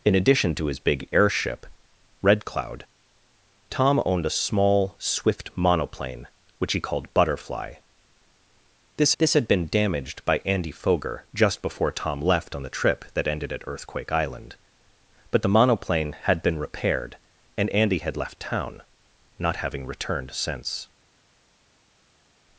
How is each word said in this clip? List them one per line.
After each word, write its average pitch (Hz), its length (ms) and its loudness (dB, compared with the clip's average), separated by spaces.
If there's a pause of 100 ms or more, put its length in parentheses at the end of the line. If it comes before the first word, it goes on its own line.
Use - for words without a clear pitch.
In 98 120 4
addition 98 400 4
to 80 100 -2
his 71 140 -2
big 73 320 0
airship, 87 560 2 (560)
Red 104 200 6
Cloud, 60 420 -8 (840)
Tom 139 340 2
owned 90 220 0
a 80 100 0
small, 101 640 2
swift - 580 -2
monoplane, 71 720 0 (300)
which - 160 -2
he 92 60 0
called 71 340 -6
Butterfly. 67 640 0 (1200)
This 147 220 2
this 160 160 2
had 131 140 2
been 90 200 2
damaged 87 580 -2
by 80 200 2
Andy 90 260 0
Foger 73 600 -2
just 104 300 2
before 80 280 -2
Tom 73 300 -6
left 82 340 0
on 71 60 -6
the 67 80 -8
trip - 360 0 (100)
that 76 120 0
ended 73 240 -4
at - 140 -8
Earthquake - 480 -8
Island, 64 440 -4 (760)
but 120 100 4
the - 80 0
monoplane 98 760 4
had 87 200 2
been 82 160 0
repaired, 71 580 -4 (400)
and 98 140 0
Andy 101 280 2
had 76 180 -4
left 67 220 -6
town, 67 420 -6 (580)
not 85 180 -2
having 69 300 -6
returned 65 460 -6
since. - 540 -8 (1700)